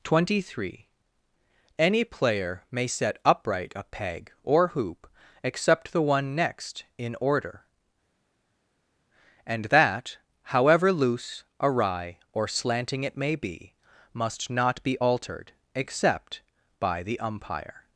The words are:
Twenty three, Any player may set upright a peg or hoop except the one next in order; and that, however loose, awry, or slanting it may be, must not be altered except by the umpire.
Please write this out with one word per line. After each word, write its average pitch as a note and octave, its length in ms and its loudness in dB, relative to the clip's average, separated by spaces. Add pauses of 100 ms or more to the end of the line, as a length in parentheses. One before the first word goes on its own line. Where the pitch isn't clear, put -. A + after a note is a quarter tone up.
Twenty F3+ 420 2
three, - 420 -10 (880)
Any G3+ 260 4
player G2 680 -2
may B2 160 -2
set A#2+ 360 -4
upright G2+ 520 2
a G2 80 -8
peg - 480 -10 (120)
or E3+ 260 4
hoop G2+ 400 -6 (360)
except - 480 2
the E3+ 100 0
one C#3 320 2
next - 520 -6 (120)
in A#2 220 -6
order; B2+ 460 -2 (1800)
and A2+ 200 -4
that, B2 520 4 (260)
however E3 480 6
loose, C3 520 0 (160)
awry, F#2+ 580 0 (140)
or G#2+ 160 -2
slanting B2 560 -2
it C3+ 140 -6
may D3 180 -2
be, - 380 -10 (400)
must A2+ 360 -4
not B2 320 0
be C3 160 -2
altered B2 560 -2 (220)
except - 680 -2 (360)
by F2+ 240 -2
the A2 160 -4
umpire. G#2 640 -8 (120)